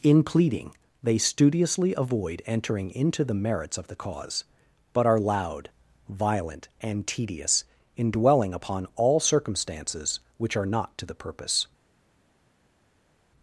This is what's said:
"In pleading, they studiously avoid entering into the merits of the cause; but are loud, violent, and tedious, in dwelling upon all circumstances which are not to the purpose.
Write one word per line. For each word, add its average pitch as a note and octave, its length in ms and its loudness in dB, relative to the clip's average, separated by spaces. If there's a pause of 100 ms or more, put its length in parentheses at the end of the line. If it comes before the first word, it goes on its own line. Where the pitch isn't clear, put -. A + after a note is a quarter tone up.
"In D3+ 200 8
pleading, D3+ 520 0 (280)
they A2+ 160 2
studiously E3+ 720 2
avoid G#2 540 -2
entering G#2+ 420 -2
into D3+ 340 -2
the B2 120 -2
merits G2 420 -4
of F2+ 80 -10
the - 100 -14
cause; - 500 -10 (480)
but A#2+ 120 4
are A2+ 140 6
loud, F#2+ 500 -2 (400)
violent, G2 600 -4 (120)
and G#2 240 -6
tedious, F#2+ 600 -4 (300)
in A#2 140 0
dwelling A2+ 460 4
upon F#2 400 -6
all C3 240 2
circumstances E2+ 1000 -2 (180)
which A2+ 200 -2
are G2 80 0
not G#2 320 -2
to - 80 -10
the F#2 80 -12
purpose. - 540 -6 (1800)